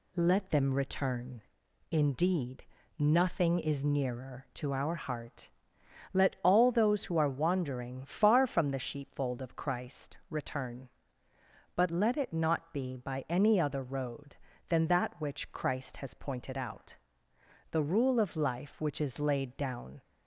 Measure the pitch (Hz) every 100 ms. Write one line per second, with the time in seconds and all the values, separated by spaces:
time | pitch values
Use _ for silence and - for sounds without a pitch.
0 | _ - 170 190 - 147 135 135 139 -
1 | 135 123 123 123 _ _ _ _ _ 160
2 | 147 131 180 175 123 131 - - _ -
3 | 147 165 185 - 170 175 156 143 147 143
4 | 135 120 131 127 - - 143 135 147 165
5 | - 120 117 - - _ _ _ _ -
6 | - 185 190 - 180 208 247 233 214 208
7 | - 165 147 131 160 185 151 127 123 131
8 | 135 - 208 247 262 - 143 135 - 143
9 | 139 - 127 123 131 - - 123 127 -
10 | - - _ 151 - 147 127 120 131 _
11 | _ _ _ _ _ - _ - 180 170
12 | 214 262 277 160 160 165 - 147 127 127
13 | 139 135 - 175 208 208 147 139 127 135
14 | 127 120 - - - - _ 165 160 175
15 | 208 - 151 - - - 151 131 - -
16 | 135 - - 127 - 131 120 - - -
17 | _ _ _ _ _ - _ 160 147 190
18 | 262 247 202 156 143 123 143 - 156 -
19 | 147 - 147 139 135 - 135 120 127 139
20 | _ _